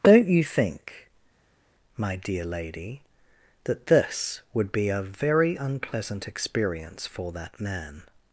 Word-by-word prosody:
Don't 220 +4 +11
you 175 -3 +6
think, 130 - -3 0.9
my 105 -3 -2
dear 95 -1 -4
lady, 85 - -8 0.6
that - - -3
this - - +4
would 105 -3 0
be 105 -1 +1
a 100 0 -1
very 150 - +2
unpleasant 115 - -5
experience 85 -8 -3
for 90 -1 -8
that 85 0 -11
man?" 85 -8 -7
100 Hz, 120 wpm, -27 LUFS, 85-135 Hz, 0.9 s, Don't